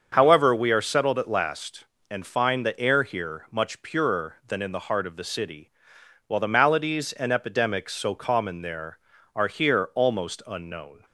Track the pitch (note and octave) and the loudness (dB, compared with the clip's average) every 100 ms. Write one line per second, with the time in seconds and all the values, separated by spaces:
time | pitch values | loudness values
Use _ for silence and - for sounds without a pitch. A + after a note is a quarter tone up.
0 | _ - C#3+ E3 C#3 A#2 A#2+ A2 - D3 | _ 6 8 8 6 4 2 2 2 0
1 | C3+ B2+ A#2+ G2+ D#2+ D2 - - _ _ | 2 -2 -2 -2 -2 -6 -14 -18 _ _
2 | _ G2+ F#2 B2 B2 B2+ A2+ - B2 C#3 | _ -10 -6 0 0 2 -2 -2 0 0
3 | C3+ F#2+ E2 D#2 - A2 A2 - - D#3+ | 0 -6 -8 -10 -8 -4 -4 -6 -6 -2
4 | D3 F2+ D#2+ - _ G2 G2 F#2 - G#2 | 0 -2 -4 -14 _ -6 -4 -6 -4 -4
5 | F2+ E2 F2 - G2 D#2 D#2 _ _ - | -4 -10 -8 -6 -8 -10 -20 _ _ -20
6 | - _ _ G#2+ G#2+ A#2 C#3+ D#3+ D#3 D#3 | -20 _ _ -2 2 4 4 4 -2 -4
7 | C#3+ - B2+ B2 A#2 A2 A2+ G2 - - | -6 -4 0 0 0 0 0 0 -6 -6
8 | G#2+ F#2+ - A#2+ G#2 F2 E2+ E2 D#2+ - | -4 -4 0 0 0 -6 -8 -8 -10 -14
9 | _ _ _ - G#2 - D3+ A2+ F#2 B2+ | _ _ _ -2 -2 0 2 2 0 2
10 | B2+ G#2+ F2 - - F#2+ E2+ E2+ D2 C#2 | 2 2 -6 -10 -10 -10 -10 -12 -12 -20
11 | _ | _